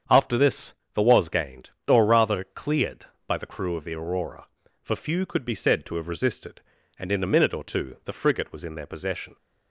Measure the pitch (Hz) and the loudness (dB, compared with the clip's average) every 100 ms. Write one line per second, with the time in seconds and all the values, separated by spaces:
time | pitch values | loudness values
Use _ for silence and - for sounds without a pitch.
0 | _ 127 - 120 139 - - _ _ - | _ 4 4 2 2 0 -12 _ _ 0
1 | 110 117 82 87 71 65 - _ - 123 | 6 4 4 -4 -4 -12 -20 _ 4 4
2 | 107 117 107 98 95 - - 151 87 62 | 6 4 4 0 -4 -10 -4 -2 -2 -6
3 | - _ _ 85 - - 92 85 78 80 | -20 _ _ -6 -6 -6 -4 -4 -6 -6
4 | 82 90 78 - - _ _ _ - 110 | -4 -4 -4 -10 -20 _ _ _ -8 -6
5 | - 170 185 147 120 113 143 98 - 85 | -2 -4 -2 -4 -4 -2 0 0 -2 -6
6 | 80 82 127 - - - _ _ _ _ | -4 -2 -2 -2 -12 -18 _ _ _ _
7 | 90 98 92 151 135 80 - 98 67 64 | -4 -2 2 2 2 -2 -4 -6 -6 -10
8 | - - 147 127 82 78 82 78 73 80 | -12 -2 0 0 -6 -8 -10 -10 -10 -6
9 | 92 92 - - _ _ _ | -6 -6 -10 -18 _ _ _